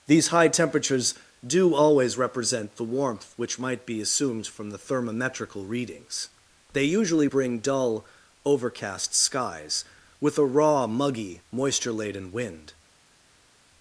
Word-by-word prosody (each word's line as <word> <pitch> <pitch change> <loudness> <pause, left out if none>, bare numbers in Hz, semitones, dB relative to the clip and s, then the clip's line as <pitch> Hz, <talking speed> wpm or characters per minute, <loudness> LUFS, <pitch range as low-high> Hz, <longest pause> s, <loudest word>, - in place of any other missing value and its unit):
"These 155 +1 +7
high 170 -1 +6
temperatures 150 -7 +2 0.3
do 175 +5 +4
always 140 -5 +5
represent 115 -4 -1
the 120 - -6
warmth 120 -3 -4
which 120 0 -5
might 125 -1 -5
be 110 -2 -6
assumed 110 +1 0
from 105 -2 -12
the 100 - -11
thermometrical 115 -3 -5
readings. 120 +2 -7 0.4
They 140 - +2
usually 165 -3 +3
bring 135 -4 0
dull, 120 -4 -1 0.4
overcast 135 -5 -1
skies, 75 -2 +1 0.4
with 150 +2 0
a 145 - +6
raw, 145 -1 +4
muggy, 110 -7 -3
moisture 125 -1 0
laden 100 -4 -7
wind. 105 -10 -8
125 Hz, 125 wpm, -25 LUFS, 110-140 Hz, 0.4 s, These